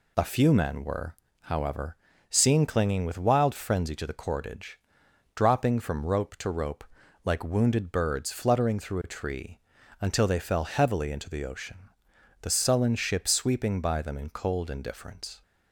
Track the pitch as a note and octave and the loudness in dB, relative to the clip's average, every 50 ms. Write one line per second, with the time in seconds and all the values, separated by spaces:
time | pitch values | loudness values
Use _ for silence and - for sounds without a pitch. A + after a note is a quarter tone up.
0 | _ _ _ - E2+ - - - C3+ E3 D3+ G2+ D#2 C#2+ C#2+ C#2 C2+ D2 - - | _ _ _ -2 -2 0 2 4 6 6 6 6 4 2 -2 -6 -6 -6 -6 -6
1 | - E2 - _ _ _ _ _ _ - F2 D#2 D2 C#2+ C#2 C#2+ D2 D#2 - _ | -6 -8 -10 _ _ _ _ _ _ -2 -2 0 0 -2 -4 -4 -8 -8 -10 _
2 | _ _ _ _ _ _ - - - B2+ C#3 D#3 D3+ - - A2+ G#2 G2+ G2 F#2+ | _ _ _ _ _ _ 2 4 4 6 6 4 4 2 2 0 2 2 0 0
3 | F2+ E2 E2 F#2 F2+ A2 C3 C#3+ C#3+ C#3+ - - - - A2 F#2 E2+ D#2 D2+ - | -2 -2 -4 0 2 4 4 4 4 2 0 -4 -2 0 0 0 0 -2 -4 -6
4 | - D2+ D#2 - - - D2+ C#2 B1+ - A#1 - - - - _ _ _ _ _ | -6 -8 -8 -8 -4 -4 -4 -4 -6 -8 -12 -12 -14 -18 -18 _ _ _ _ _
5 | _ _ _ _ _ _ _ - A2 A2 B2+ B2 - B2 A#2+ A#2 - - E2+ D2 | _ _ _ _ _ _ _ 4 4 4 4 4 2 0 0 0 -2 -2 -4 -2
6 | D2 E2 G2 G2+ G2+ - - _ - G2 E2+ E2 D#2 D2 D2 _ - - - _ | 0 0 0 0 0 -2 -8 _ -6 -4 -2 -2 -2 -4 -4 _ -14 -20 -20 _
7 | - - _ _ _ F#2 E2+ D#2 - E2 F2 G2+ A#2 A#2+ A2+ A2+ G2 F2 - F2+ | -20 -20 _ _ _ -2 -2 0 -2 -2 2 4 4 4 4 2 -2 0 0 0
8 | E2+ D#2 C#2+ C2+ - - - - - A#2+ A#2+ B2 A#2+ A#2 G#2+ G2+ - - G2 F#2 | 0 2 0 -2 -4 -6 -10 -2 2 4 4 4 4 0 0 -2 -4 -4 -4 -4
9 | F2 - - - - C#2+ C#2 C2 - E2+ E2 _ _ _ _ _ - - - _ | -4 -6 -10 -8 -6 -6 -6 -6 -8 -12 -16 _ _ _ _ _ -20 -20 -10 _
10 | G2+ F#2+ - - A2 F#2+ F#2 E2+ - - F#2+ E2+ D#2 - - - C#3+ - G#2+ E2 | -4 -2 2 2 2 2 2 0 0 -2 -2 -2 -2 -2 2 2 2 2 2 -2
11 | D2 D2 C#2+ C#2+ - - - D2 C#2+ C2 C2 - - - - F2+ F#2+ - _ _ | -2 -2 -4 -6 -8 -8 -8 -6 -6 -6 -8 -10 -12 -14 -16 -18 -20 -20 _ _
12 | _ _ _ _ _ _ _ _ - - - - - - B2+ B2 B2 A#2+ A#2 A2 | _ _ _ _ _ _ _ _ -4 -2 -2 0 4 4 4 4 4 2 2 0
13 | - - G#2 F2+ - - - - - C3 B2+ A#2+ - G#2+ G2 F#2 E2 E2+ D#2+ D#2 | 0 0 -2 0 2 0 0 2 2 0 0 2 0 0 0 0 0 0 0 0
14 | D2 D2 C#2+ C#2+ D2 D2+ _ - - F#2+ F#2 F2+ E2+ D2+ C#2 C#2 C2 A#1+ - - | -2 -4 -6 -6 -8 -10 _ -4 -2 0 0 0 -2 -4 -6 -6 -6 -8 -10 -10
15 | - - - - - - - - _ _ _ _ _ _ | -14 -16 -14 -12 -14 -14 -14 -18 _ _ _ _ _ _